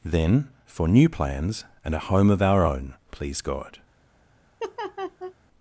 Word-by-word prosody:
Then 90 - +1 0.2
for 110 -9 -4
new 130 - +7
plans 80 - -5 0.2
and 80 - -5
a 80 - -3
home 95 +5 +3
of 100 -1 +2
our 95 -2 +4
own, 65 -4 -3 0.2
please 70 -1 -7
God." - - -8
90 Hz, 130 wpm, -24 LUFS, 80-105 Hz, 0.2 s, new